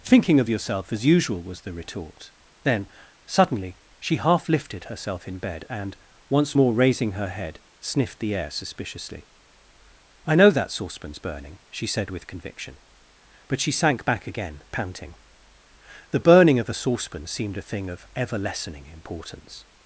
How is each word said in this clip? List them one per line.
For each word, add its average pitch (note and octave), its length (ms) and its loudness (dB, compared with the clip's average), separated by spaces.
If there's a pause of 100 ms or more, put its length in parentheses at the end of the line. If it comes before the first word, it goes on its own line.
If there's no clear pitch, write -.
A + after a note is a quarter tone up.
"Thinking F#3 360 6
of A#2 100 2
yourself G#2 460 -4
as G#2+ 100 -4
usual," C#3 380 4
was F2+ 200 -12
the F2+ 120 -10
retort. E2+ 580 -12 (320)
Then, G2+ 240 0 (380)
suddenly, G2+ 520 0 (220)
she - 160 -2
half D#3 320 2
lifted C#3 380 -2
herself G2 420 -8
in F#2 100 -8
bed F2 300 -8
and, G2 300 -8 (320)
once C#3+ 260 2
more C3 200 4
raising B2 400 2
her G2+ 160 -4
head, F2+ 300 -10 (220)
sniffed - 380 -4
the G#2 160 -4
air D#2 160 -4
suspiciously. - 760 -12 (1000)
"I D#3 100 2
know G3 160 10
that C3 200 0
saucepan's - 480 -10
burning," D2+ 400 -10 (120)
she - 160 -6
said G2+ 240 -4
with F#2 160 -8
conviction; - 500 -14 (720)
but C3+ 140 -2
she D3+ 100 -2
sank C#3 340 0
back A2+ 220 -2
again, F2+ 440 -10
panting. F#2 440 -8 (960)
The C#3+ 80 0
burning E3+ 400 8
of A2+ 100 -2
a A2+ 60 -4
saucepan F#2+ 520 -4
seemed G2+ 300 -6
a F#2+ 100 -10
thing G2 220 -6
of F2 260 -12
ever B2 220 -4
lessening E2+ 500 -8
importance. - 760 -14 (220)